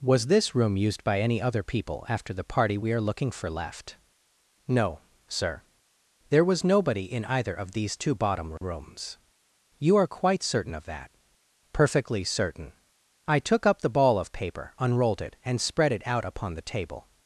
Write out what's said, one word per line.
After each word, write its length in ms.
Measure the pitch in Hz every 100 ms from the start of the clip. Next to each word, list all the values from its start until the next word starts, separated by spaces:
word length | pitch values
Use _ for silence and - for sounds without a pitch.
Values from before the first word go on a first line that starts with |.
"Was 260 | 131 131 117
this 280 | 208 -
room 220 | 123 113 98
used 260 | 104 -
by 180 | - 98
any 180 | 117 117
other 220 | 120 110
people 440 | - 113 - 76 -
after 240 | 113 -
the 100 | 92
party 320 | - - 110
we 160 | 104 113
are 100 | 117
looking 280 | 107 - 135
for 220 | - 85
left?" 460 | 80 85 - - - _ _ _ _ _ _ -
"No, 320 | 127 101 82 _ _ _
sir. 340 | - 90 78 _ _ _ _ _ _ _
There 140 | 147
was 200 | 175 180
nobody 420 | 180 202 170 101
in 180 | 95 123
either 280 | 107 131 113
of 200 | 92 95
these 220 | 110 104
two 200 | - 156
bottom 420 | 120 104 90 80 80
rooms." 580 | 92 82 73 - - - _ _ _ _ _ _
"You 180 | 147 202
are 100 | 180
quite 340 | - 185 190
certain 320 | - 120 85
of 120 | 80
that?" 260 | - 76 64 _ _ _ _ _ _
"Perfectly 520 | - 147 151 - 110
certain." 500 | 90 - 92 80 78 - _ _ _ _ -
I 140 | 151
took 260 | - 226 208
up 140 | 196
the 80 | 147
ball 300 | 127 135 104
of 120 | 85
paper, 420 | - 92 - 69 -
unrolled 460 | 123 123 120 98
it 120 | 82 -
and 160 | 127 123
spread 320 | - - 151
it 160 | 110 120
out 180 | 120
upon 280 | 95 - 101
the 160 | 80 -
table. 380 | 113 82 67 _ _